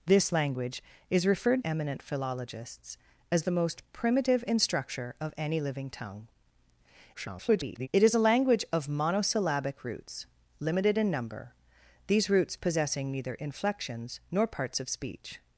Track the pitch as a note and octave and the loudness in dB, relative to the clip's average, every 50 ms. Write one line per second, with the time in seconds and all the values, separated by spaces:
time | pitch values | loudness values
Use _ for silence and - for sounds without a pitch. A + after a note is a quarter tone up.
0 | _ - F#3+ G3 F#3+ - F3 D#3+ D3 C#3+ C3 B2+ B2 B2+ C3 - - - - - | _ 6 6 6 6 4 2 2 2 0 -2 -2 -4 -6 -8 -10 -16 -18 -20 -20
1 | _ _ F3+ F3+ E3 G3 G3 - - A#3+ B3+ C4 A#3+ D#3+ D#3+ D#3+ D3+ D3 C3+ A#2+ | _ _ 0 2 4 4 2 2 2 2 2 2 0 -2 -2 0 -2 -2 -4 -6
2 | - - D3 C#3 C3+ C3 B2+ B2+ B2 A#2 - A2 A#2 - - - - - - _ | -6 -6 -4 -4 -2 -4 -4 -4 -6 -8 -8 -10 -10 -12 -14 -18 -16 -18 -18 _
3 | _ _ _ _ _ _ F3 E3+ - F#3 F3+ F3 E3+ E3 - - - _ - - | _ _ _ _ _ _ 0 0 2 2 0 2 0 0 -2 -8 -16 _ -8 -2
4 | - A#3 A#3+ C4+ B3 C4 B3+ B3 - - A3+ A3 - - - D3 B2+ - - - | 0 2 2 2 4 4 2 2 2 0 2 2 2 0 0 -2 -2 -4 -6 -6
5 | B2 B2 - _ D#3 D#3 - - D#3 D3+ D#3+ D#3+ D3 C#3+ B2+ C#3 C3+ C3+ - - | -6 -8 -6 _ -8 -6 -4 -4 -2 -2 -2 -2 -2 -2 -4 -6 -8 -10 -10 -10
6 | A#2+ G2+ F#2+ G#2 A2 - _ _ _ _ _ _ _ _ _ _ _ _ _ - | -10 -10 -10 -12 -16 -18 _ _ _ _ _ _ _ _ _ _ _ _ _ -20
7 | - - _ - - - F#2 F#2 - - A3 F3+ - A2 - - - - - G3 | -20 -20 _ -12 -12 -10 -10 -6 2 2 2 2 2 -6 -6 -8 -6 0 4 6
8 | G#3 A3 A3+ A#3 A3 A3 A3+ B3+ C4+ C4 A#3+ G#3+ - - - E3 C#3 C#3+ D3 D3 | 6 6 6 4 4 4 4 4 4 4 2 2 2 -2 -2 -2 -2 -2 -2 0
9 | D3+ E3 F#3 G#3 G3 - - A3 G3 E3 C#3+ C#3+ C3+ C#3+ C#3 - - B2 G2+ - | 0 0 0 0 0 0 0 0 0 0 0 0 -2 -4 -6 -6 -8 -8 -8 -8
10 | - - - - - _ _ _ _ _ _ _ D3 D#3 E3 F#3 F#3+ G#3 G3+ A3 | -10 -14 -16 -16 -16 _ _ _ _ _ _ _ -2 0 0 2 2 2 2 4
11 | G#3+ G3+ E3 C3 A#2 A2 A2 G#2 - B2 _ _ _ _ _ _ - - _ _ | 2 2 0 -2 -4 -6 -8 -12 -12 -16 _ _ _ _ _ _ -20 -20 _ _
12 | _ - G3+ A3 G3+ - G3 F#3+ F3 - - _ - F#3 D#3+ E3 D3+ C#3+ - C#3+ | _ 2 2 2 4 4 4 4 4 2 -4 _ -2 0 0 0 0 0 -2 -4
13 | C3+ C3+ C3+ C3+ B2 B2+ B2 - C3+ D3 C#3 - - G3+ G#3 - - - A#2 A#2 | -4 -4 -4 -4 -4 -6 -8 -6 -8 -8 -6 -2 -2 -2 -2 -2 -8 -8 -8 -8
14 | A#2 B2 - - _ _ E3+ F#3+ A3+ A3+ - - C3+ A#2+ - - B2+ - - - | -8 -10 -12 -14 _ _ 0 0 0 0 -2 -6 -6 -4 -4 -6 -6 -6 -8 -8
15 | - A#2 - - - - - - _ _ _ | -8 -10 -10 -12 -14 -16 -16 -16 _ _ _